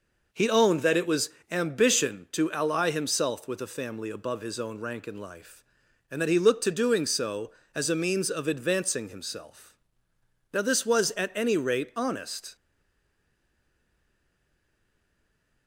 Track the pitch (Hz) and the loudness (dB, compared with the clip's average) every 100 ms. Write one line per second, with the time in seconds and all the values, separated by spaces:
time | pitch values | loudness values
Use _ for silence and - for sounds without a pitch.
0 | _ _ _ - 220 226 220 160 156 160 | _ _ _ 0 4 6 6 6 4 2
1 | 175 151 - - _ 175 170 135 247 247 | 2 0 0 -8 _ -2 -2 4 4 4
2 | 131 101 85 - 156 156 156 156 175 156 | 0 -4 -8 -2 0 0 0 2 0 0
3 | 143 - 139 113 - 120 120 - 123 110 | -2 0 0 -2 -8 -8 -8 -6 -8 -6
4 | 110 104 123 120 117 107 113 107 117 117 | -8 -6 -6 -6 -6 -6 -6 -6 -8 -8
5 | - 101 98 85 - - _ _ _ _ | -10 -12 -14 -16 -20 -20 _ _ _ _
6 | _ 139 160 175 196 226 202 170 240 220 | _ -4 2 6 6 4 -2 2 2 2
7 | 143 - 113 101 110 _ _ 147 147 160 | 0 -2 -2 -4 -8 _ _ -6 -2 0
8 | 175 190 185 160 147 143 127 190 180 131 | 0 0 -2 -2 -2 -2 0 0 0 -4
9 | 104 95 - 104 78 - - _ _ _ | -6 -12 -10 -12 -14 -20 -20 _ _ _
10 | _ _ _ _ _ 196 208 254 220 233 | _ _ _ _ _ -2 0 0 2 2
11 | 180 - 190 208 233 190 127 123 143 - | 2 -2 -4 -2 0 2 2 0 -2 -4
12 | 254 135 85 - - - _ _ _ _ | -4 -4 -8 -12 -14 -20 _ _ _ _
13 | _ _ _ _ _ _ _ _ _ _ | _ _ _ _ _ _ _ _ _ _
14 | _ _ _ _ _ _ _ _ _ _ | _ _ _ _ _ _ _ _ _ _
15 | _ _ _ _ _ _ | _ _ _ _ _ _